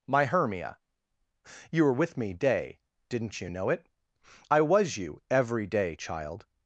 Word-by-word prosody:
"My 140 +2 +5
Hermia!" 135 - -1 0.9
"You 165 0 +5
were 140 -3 +5
with 165 +4 -1
me 110 -6 -4
day. 85 - 0 0.3
Didn't 115 -4 -5
you 90 - -8
know 90 +2 -3
it?" - - -1 0.7
"I 150 +1 +7
was 180 - +4
you 90 -7 -9
every 120 -5 +2
day, - - -1
child." 80 -2 -9
120 Hz, 155 wpm, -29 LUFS, 95-155 Hz, 0.9 s, I